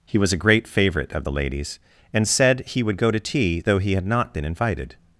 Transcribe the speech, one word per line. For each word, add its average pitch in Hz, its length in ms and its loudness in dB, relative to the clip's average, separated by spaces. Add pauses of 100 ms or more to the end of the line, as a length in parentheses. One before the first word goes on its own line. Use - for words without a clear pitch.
He - 120 -2
was 98 160 2
a 95 40 -2
great 110 300 2
favourite 82 460 0
of 69 120 -6
the 71 100 -4
ladies, 71 460 -6 (340)
and 107 140 2
said 127 400 2
he 123 160 -4
would 107 140 0
go 113 140 2
to 107 100 -2
tea 87 400 0
though 101 200 2
he 98 160 0
had 92 120 -2
not 110 280 -2
been 76 100 -4
invited. 78 520 -4 (240)